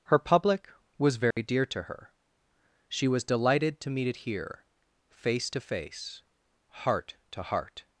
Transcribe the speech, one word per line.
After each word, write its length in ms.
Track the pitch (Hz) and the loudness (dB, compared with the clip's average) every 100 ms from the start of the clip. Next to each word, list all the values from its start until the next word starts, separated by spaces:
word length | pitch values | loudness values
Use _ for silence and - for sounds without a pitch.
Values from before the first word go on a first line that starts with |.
Her 160 | - 151 | 4 2
public 500 | - 175 202 196 - - _ - | 6 4 4 0 -4 -20 _ 0
was 180 | 143 120 | 0 4
very 260 | 120 113 | 0 0
dear 220 | 110 123 131 | -2 -2 0
to 160 | 101 | -4
her. 280 | 85 - - _ _ _ _ _ _ _ _ | -8 -12 -14 _ _ _ _ _ _ _ _
She 200 | - 131 | -2 0
was 160 | 127 | 0
delighted 560 | - 123 123 143 156 151 | 0 2 4 4 0 -4
to 80 | 139 | -6
meet 180 | 135 123 | -2 -4
it 200 | 123 - | -4 -6
here, 380 | 101 - - _ _ _ _ _ | -6 -8 -12 _ _ _ _ _
face 400 | _ 120 120 - | _ -2 -2 -4
to 100 | 135 | -8
face, 640 | - 101 73 - - - _ _ _ _ _ | -6 -8 -8 -12 -14 -16 _ _ _ _ _
heart 460 | - - 104 - - _ | -6 -2 -2 -4 -20 _
to 120 | - | -12
heart. 420 | 90 95 - - _ _ | -4 -4 -4 -18 _ _